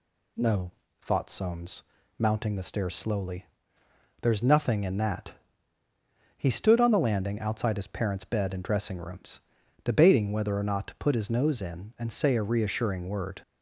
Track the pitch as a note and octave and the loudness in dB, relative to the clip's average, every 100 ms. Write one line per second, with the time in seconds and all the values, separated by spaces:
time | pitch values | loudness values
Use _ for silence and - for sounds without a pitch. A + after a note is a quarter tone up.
0 | _ _ _ - A#2+ G2+ F2 _ _ _ | _ _ _ -2 0 0 -2 _ _ _
1 | - F#2+ - - F#2 E2+ E2+ - _ _ | -2 -2 0 -4 -4 -6 -4 -4 _ _
2 | _ _ A2 G#2+ A2 G2 F#2 G#2 F#2 - | _ _ 0 2 -2 -2 -4 -2 -2 -4
3 | A2 G#2 F#2 F2+ - _ _ _ _ _ | -4 -4 -4 -8 -12 _ _ _ _ _
4 | _ _ A#2+ G#2+ B2 D3+ - G#2+ G2 F#2+ | _ _ -2 2 4 4 4 0 0 -2
5 | G#2+ F#2 - - _ _ _ _ _ _ | -2 -4 -8 -20 _ _ _ _ _ _
6 | _ _ _ _ C#3 - - A#3 A#3+ G#3+ | _ _ _ _ -2 2 4 6 6 4
7 | B2 G2+ F#2+ G2+ G#2+ A2 A#2 G#2 - - | 4 2 0 -2 -4 0 0 -2 -6 -2
8 | A2 G2 - A2 F#2+ F#2 F2+ G#2 - F#2 | -2 -2 -2 -2 -2 -4 -2 -2 -2 -8
9 | F2 F2+ - - _ _ _ _ - A2 | -8 -12 -12 -14 _ _ _ _ -2 6
10 | F3 C#3 G2+ G#2+ G#2 G2+ G2+ G2+ - - | 6 6 2 -2 0 0 0 -2 -4 -2
11 | D3 B2 G2+ A#2 D3+ C3+ F2+ F2 G2+ - | 0 0 0 0 0 -2 -4 -8 -12 -8
12 | A#2 - C#3+ A#2+ G#2 A#2 G#2 - A2 F#2 | -4 0 2 2 2 0 0 0 -2 -2
13 | F2+ G2+ F2+ F2+ - _ | -4 -4 -6 -8 -18 _